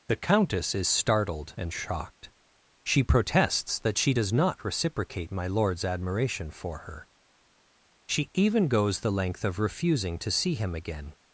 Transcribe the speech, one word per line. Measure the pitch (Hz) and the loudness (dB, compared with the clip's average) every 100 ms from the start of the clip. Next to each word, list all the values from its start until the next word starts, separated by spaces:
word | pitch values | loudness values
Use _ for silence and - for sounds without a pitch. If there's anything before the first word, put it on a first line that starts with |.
| - | -2
'The | 113 | -2
Countess | - 208 185 95 - | 4 4 4 0 -2
is | 101 90 | -2 0
startled | - - 107 98 78 73 - | 0 4 2 2 -4 -8 -6
and | 87 | -6
shocked. | - - 82 - _ - _ _ _ _ _ | -6 -4 -4 -4 _ -20 _ _ _ _ _
She | - 143 | 0 0
protests | 123 127 107 185 98 - - - | 4 4 6 2 2 -2 -4 -2
that | 113 104 | 0 2
she | - | 2
does | 120 98 | 2 2
not | 117 175 - | 2 2 0
reciprocate | 107 - 165 - 95 - 82 | -6 -2 -2 -2 -4 -6 -6
my | 95 90 | -4 -2
Lord's | 101 104 87 | 0 0 0
admiration | 95 90 90 98 131 - 80 | -2 -2 -2 0 -2 -2 -8
for | - 87 73 | -8 -10 -8
her. | - 80 - _ _ _ _ _ _ _ _ _ - | -12 -14 -16 _ _ _ _ _ _ _ _ _ -4
She | - 143 | -4 -2
even | - 214 220 165 | 2 2 4 4
goes | 117 104 95 | 4 2 0
the | 110 | 0
length | 98 92 92 | 0 0 0
of | 104 92 | -2 0
refusing | 107 - 170 147 92 104 | -2 0 0 0 0 -4
to | - | -2
see | - 180 | -2 -2
him | 131 98 | -2 -2
again. | 82 85 78 71 - _ | -4 -6 -8 -10 -14 _